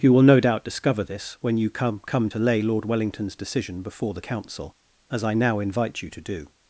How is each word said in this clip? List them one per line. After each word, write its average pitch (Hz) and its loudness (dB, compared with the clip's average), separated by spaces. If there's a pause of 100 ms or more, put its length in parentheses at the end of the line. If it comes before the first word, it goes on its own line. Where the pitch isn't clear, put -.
You 135 6
will 127 8
no 135 10
doubt 113 0
discover 107 -2
this - -10
when 117 0
you 110 0
come 110 -4
come 117 -2
to 110 -6
lay 113 2
Lord 110 -2
Wellington's 107 -4
decision 95 -6
before 101 -6
the 90 -10
Council, - -10 (340)
as 113 -4
I 110 -2
now 113 2
invite 104 -4
you 87 -12
to - -16
do." 80 -10 (220)